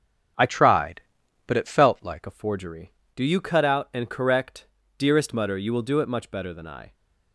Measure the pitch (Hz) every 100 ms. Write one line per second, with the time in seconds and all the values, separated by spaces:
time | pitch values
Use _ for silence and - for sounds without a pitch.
0 | _ _ _ - 127 - 135 92 76 -
1 | _ _ _ _ - 120 - - 135 101
2 | 92 78 - - 107 101 90 82 87 _
3 | _ - 135 185 - 165 147 139 - 127
4 | 120 - 127 127 - - _ _ _ _
5 | 139 151 147 117 101 98 104 120 117 147
6 | 120 120 - 98 90 82 80 69 50 _
7 | _ _ _